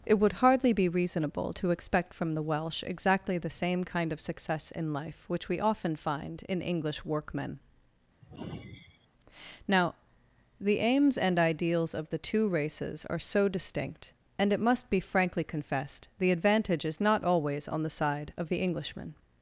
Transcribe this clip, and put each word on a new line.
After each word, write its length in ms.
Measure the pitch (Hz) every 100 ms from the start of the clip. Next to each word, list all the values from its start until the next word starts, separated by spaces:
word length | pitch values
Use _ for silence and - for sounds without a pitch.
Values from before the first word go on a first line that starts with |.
It 100 | -
would 180 | 208 208
hardly 400 | - 254 262 254
be 160 | 202 180
reasonable 640 | 175 180 175 151 - -
to 180 | - 180
expect 420 | 170 - 185 -
from 200 | - 165
the 80 | 156
Welsh 420 | 151 151 160 -
exactly 540 | - 180 190 190 - 180
the 120 | 160
same 340 | - 180 180
kind 280 | 175 175 165
of 80 | 151
success 520 | - 165 - 156 -
in 220 | - 160
life 300 | 147 160 - -
which 200 | 175 -
we 120 | 170
often 360 | 214 214 175
find 480 | 156 156 147 160 165 -
in 120 | 185
English 440 | - 175 151 151
workmen; 540 | - 151 - 139 139 139 _ _ _ _ _ _ - - - - 1077 1077 1077 _ _ _ - - - - -
now 280 | 190 175 - _ _ _ _ _ _
the 180 | 196 208
aims 380 | 226 269 285 247
and 200 | 185 175
ideals 560 | 165 156 170 170 165
of 160 | - 156
the 80 | 160
two 300 | - 214 214
races 580 | 170 151 - 143 151 -
are 100 | 165
so 300 | - 208 196
distinct, 640 | 185 - - 135 151 - _ _ -
and 140 | 202
it 60 | 202
must 300 | 226 247 -
be 100 | 190
frankly 440 | - 190 180 -
confessed 640 | 156 185 - 139 139 - - _
the 120 | 185
advantage 540 | 175 202 220 208 165
is 160 | 160 -
not 220 | 208 214
always 440 | 175 175 147 143 -
on 160 | 160
the 60 | 156
side 440 | - 151 147 147 -
of 120 | 165
the 120 | 175
Englishman. 540 | 185 156 143 - 165 - _ _